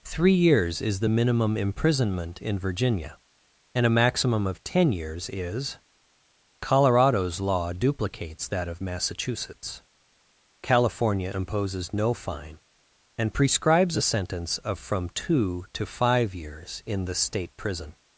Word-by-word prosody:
Three 185 +4 +3
years 145 - +4
is 105 -3 -2
the 110 - +1
minimum 115 -1 +2
imprisonment 100 - -1
in 105 -3 -3
Virginia, 95 0 -2 0.6
and 120 -1 +3
a 115 0 +4
maximum 120 -3 +3
of 95 -3 -6
ten 180 -6 +3
years 85 0 -7
is. 100 +9 -5 0.8
Colorado's 125 -9 +4
law 90 -3 -1
duplicates 95 - -3
that 90 -1 -4
of 85 +1 -10
Massachusetts. 90 -1 -5 0.8
California 115 -6 +2
imposes 95 -1 -4
no 110 +3 +1
fine, 80 -7 -10 0.6
and 110 -1 -1
prescribes 160 +5 +4
a - - +1
sentence 90 -5 0
of - - -5
from 90 -4 -4
two 95 - -1
to 105 - -4
five 120 +2 +1
years 80 0 -11
in 100 -4 -3
the 90 0 -6
State 90 0 -1
prison. 85 -7 -7
100 Hz, 130 wpm, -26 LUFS, 90-120 Hz, 0.8 s, years